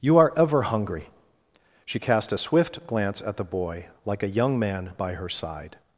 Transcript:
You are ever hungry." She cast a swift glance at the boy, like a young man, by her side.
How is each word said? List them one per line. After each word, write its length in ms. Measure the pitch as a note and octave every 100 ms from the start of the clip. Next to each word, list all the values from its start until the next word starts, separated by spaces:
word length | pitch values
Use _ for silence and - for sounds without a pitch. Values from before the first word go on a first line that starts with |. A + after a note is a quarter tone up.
You 160 | C3 E3
are 160 | D#3+
ever 280 | - E3 D3
hungry." 460 | A#2 A2 G2 E2 - _ _ _ _ _ _ _
She 140 | - -
cast 320 | - A2+ -
a 60 |
swift 500 | G2+ - D#3+ E3 - -
glance 340 | A2 G2+ G2
at 160 | G2+ G2
the 60 |
boy, 440 | F#2 F#2+ F2 E2+ F2 _
like 180 | G#2+ G#2
a 60 | G2+
young 300 | G#2 B2+ B2+
man, 320 | G#2 F#2+ F2+ F2
by 180 | F#2
her 140 | F2 F2
side. 480 | - D#2+ D#2 D#2 - _